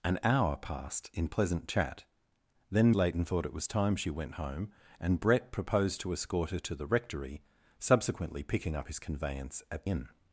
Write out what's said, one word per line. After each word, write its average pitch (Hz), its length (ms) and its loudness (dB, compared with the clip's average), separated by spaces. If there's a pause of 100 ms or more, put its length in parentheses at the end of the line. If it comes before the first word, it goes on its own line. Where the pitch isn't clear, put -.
An 90 200 2
hour 113 320 4
passed - 580 -8
in 82 140 0
pleasant 87 400 0
chat. - 380 -2 (680)
Then 110 220 8
Layton 87 300 4
thought 85 220 0
it 73 80 -6
was 76 160 -6
time 101 260 2
she - 140 -4
went 73 260 -6
home, 78 360 -6 (280)
and 87 200 2
Brett 117 340 2
proposed 98 480 0
to 90 100 -4
escort 85 380 -2
her 90 100 -4
to - 160 -6
the 71 120 -8
Rectory, 76 540 -2 (380)
subsequently 80 640 0
picking - 320 -2
up 71 140 -6
his 76 100 -10
conveyance 67 720 -6
at - 180 -8
inn. 76 200 -2 (240)